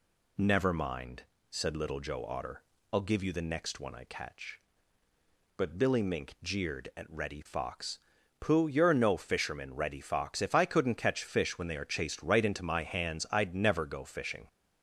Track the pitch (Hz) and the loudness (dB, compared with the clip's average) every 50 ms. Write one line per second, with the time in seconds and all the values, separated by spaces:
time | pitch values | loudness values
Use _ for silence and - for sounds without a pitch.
0 | _ _ _ _ _ _ _ - 98 101 101 95 95 92 87 80 73 67 64 62 | _ _ _ _ _ _ _ 2 4 6 6 6 4 4 2 2 -2 -2 -4 -6
1 | 62 64 67 - - _ _ _ _ _ - - - 82 76 76 76 76 69 69 | -8 -12 -14 -16 -18 _ _ _ _ _ -6 -2 -2 -2 -2 -2 -2 -2 -4 -4
2 | 71 73 69 64 57 55 64 64 64 64 - - _ _ _ _ _ _ - 101 | -4 -6 -6 -6 -4 -4 -4 -4 -4 -6 -10 -12 _ _ _ _ _ _ 0 0
3 | 95 92 107 101 92 92 82 87 85 82 82 78 - - - - 71 65 62 60 | 2 2 0 0 0 -2 -2 -2 -2 -2 -4 -4 -4 -6 -8 -6 -10 -10 -10 -12
4 | 64 _ - - - 62 _ - - - - _ _ _ _ _ _ _ _ _ | -14 _ -10 -10 -10 -12 _ -14 -14 -14 -14 _ _ _ _ _ _ _ _ _
5 | _ _ _ _ _ _ _ _ _ _ _ - 98 80 82 92 127 131 131 120 | _ _ _ _ _ _ _ _ _ _ _ -2 -2 -2 2 2 2 4 4 4
6 | 101 92 87 76 69 - - _ - 87 95 101 92 80 69 65 67 - _ 85 | 2 2 0 -2 -4 -10 -14 _ -6 -4 -2 -2 -2 -2 -4 -6 -10 -12 _ -12
7 | 87 - 80 76 76 71 71 73 - - - 80 64 60 - _ - - - - | -14 -12 -6 -6 -6 -6 -6 -10 -14 -6 -4 -2 -2 -2 -6 _ -8 -8 -8 -10
8 | _ _ _ _ _ _ _ _ - - 151 160 165 156 131 143 170 175 156 127 | _ _ _ _ _ _ _ _ 2 4 4 4 4 4 4 4 6 6 8 8
9 | 120 107 92 80 - - 101 87 - - 78 71 67 67 64 69 76 76 73 69 | 6 6 6 4 2 0 0 0 0 -2 -4 -8 -8 -8 -4 -2 -2 -2 -2 -8
10 | - - - 73 71 - - - 101 95 - 156 185 - - 175 135 123 110 - | -6 -2 -2 -2 -2 -2 -2 -4 -2 4 4 4 4 4 2 2 4 4 0 2
11 | - 107 - - - - - 117 87 - - - 87 82 78 71 73 - - - | 0 0 0 0 -10 0 0 2 2 2 -2 -6 -6 -4 -4 -6 -4 -4 -2 -2
12 | 85 78 - - - 73 101 113 107 104 98 - 90 82 82 82 80 - - 92 | -2 -4 -4 -6 2 4 4 4 4 2 -2 -2 -2 -2 -2 -2 -2 -2 -4 -2
13 | 85 85 80 78 - - - 107 107 87 87 95 104 110 92 82 78 71 76 71 | -2 -2 -4 -6 -4 0 0 0 0 0 0 2 4 4 4 2 -2 -4 -6 -8
14 | - - - - - - - - 69 - _ _ _ _ _ _ | -8 -8 -8 -8 -6 -6 -8 -10 -12 -18 _ _ _ _ _ _